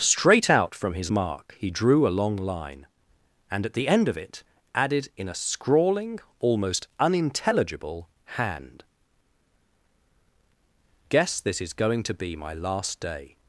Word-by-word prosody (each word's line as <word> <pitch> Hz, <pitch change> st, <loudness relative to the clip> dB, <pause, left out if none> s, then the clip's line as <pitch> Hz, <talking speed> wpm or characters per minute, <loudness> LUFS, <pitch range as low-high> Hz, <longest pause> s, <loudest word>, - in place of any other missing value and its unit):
Straight -, -, +7 dB
out -, -, +5 dB
from 100 Hz, -4 st, -4 dB
his 95 Hz, +2 st, -5 dB
mark 100 Hz, -4 st, -3 dB
he 100 Hz, -, -5 dB
drew 130 Hz, -, +5 dB
a -, -, -1 dB
long 100 Hz, +2 st, -1 dB
line, 80 Hz, -8 st, -7 dB, 0.6 s
and 100 Hz, +2 st, -3 dB
at 115 Hz, -, -6 dB
the 120 Hz, +3 st, -2 dB
end 210 Hz, +4 st, +5 dB
of -, -, 0 dB
it -, -, -12 dB, 0.3 s
added 140 Hz, 0 st, +1 dB
in 95 Hz, -, -7 dB
a 90 Hz, -, -8 dB
scrawling, 195 Hz, -, +1 dB, 0.2 s
almost 100 Hz, -6 st, 0 dB
unintelligible, 155 Hz, -, 0 dB, 0.3 s
hand: 65 Hz, -3 st, -5 dB, 2.2 s
"Guess -, -, +2 dB
this -, -, -2 dB
is 85 Hz, -3 st, -7 dB
going 115 Hz, +3 st, 0 dB
to -, -, -3 dB
be 90 Hz, -3 st, -7 dB
my 75 Hz, 0 st, -10 dB
last 95 Hz, +4 st, -4 dB
day." 70 Hz, -1 st, -9 dB
100 Hz, 140 wpm, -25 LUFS, 85-135 Hz, 2.2 s, Straight